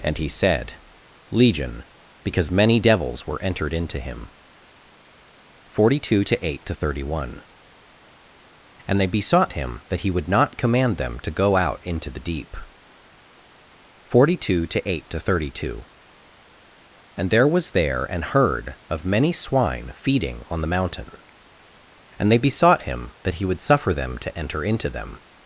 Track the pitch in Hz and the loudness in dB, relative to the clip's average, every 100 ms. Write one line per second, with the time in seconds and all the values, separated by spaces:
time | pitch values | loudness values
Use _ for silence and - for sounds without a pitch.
0 | 80 78 76 - 98 73 - - - - | -2 -2 0 2 2 0 -4 -14 -20 -20
1 | - - - 110 123 78 64 57 - - | -20 -20 -4 4 4 4 -4 -8 -16 -20
2 | - - - 92 82 92 110 117 107 104 | -20 -8 -2 0 2 4 4 4 4 2
3 | 67 60 - 76 95 85 76 82 82 76 | 0 -6 -8 -6 -4 -4 -4 -4 -4 -6
4 | 64 58 57 - - - - - - - | -8 -12 -14 -20 -20 -20 -20 -20 -20 -20
5 | - - - - - - - - 110 143 | -20 -20 -20 -20 -20 -20 -8 2 4 4
6 | - 104 101 - 82 71 - 80 78 69 | 2 2 2 0 -2 -6 -8 -4 -2 -2
7 | 69 78 65 - - - - - - - | -4 -4 -6 -10 -18 -20 -20 -20 -20 -20
8 | - - - - - - - - - 98 | -20 -20 -20 -20 -20 -20 -20 -16 -2 0
9 | 95 104 - 175 185 - 65 57 - 90 | 2 2 2 2 2 -4 -6 -8 -6 -4
10 | 98 87 78 101 139 - 120 123 127 92 | 0 -2 2 2 2 0 0 2 0 -2
11 | 64 58 - 78 101 95 85 - 90 82 | -4 -6 -8 0 2 2 0 -4 -6 -6
12 | 76 64 - 80 - - - - - - | -6 -6 -6 -6 -8 -14 -14 -20 -20 -20
13 | - - - - - - - - - - | -20 -20 -20 -20 -20 -20 -20 -20 -20 -20
14 | - 123 143 180 - 90 82 - - 80 | 2 4 6 2 0 0 0 -2 -2 -6
15 | - 80 - 90 73 - 65 55 - - | -6 -6 0 0 -2 -4 -6 -8 -14 -20
16 | - - - - - - - - - - | -20 -20 -20 -20 -20 -20 -20 -20 -20 -20
17 | - - 92 110 143 175 - 95 76 64 | -14 -6 0 4 4 2 0 0 0 -2
18 | 67 87 80 135 113 60 52 - - 80 | -4 -6 0 2 2 0 -6 -14 -8 -6
19 | 90 104 156 170 - 135 98 62 60 - | 0 0 2 0 2 2 0 -2 -10 -6
20 | - 139 69 58 - 82 80 90 90 - | -2 0 -2 -8 -6 -4 0 0 -2 -4
21 | - - - - - - - - - - | -12 -18 -20 -20 -20 -20 -20 -20 -20 -20
22 | - - 101 117 135 - 170 175 - 60 | -20 -2 2 4 4 4 4 4 0 -8
23 | 60 - 95 82 95 90 - 147 - 73 | -8 -6 -6 -2 -2 -2 2 2 2 -2
24 | 64 64 - - 76 78 85 113 71 62 | -4 -6 -8 -8 -6 -4 -2 0 -2 -6
25 | 52 - - - | -12 -14 -20 -20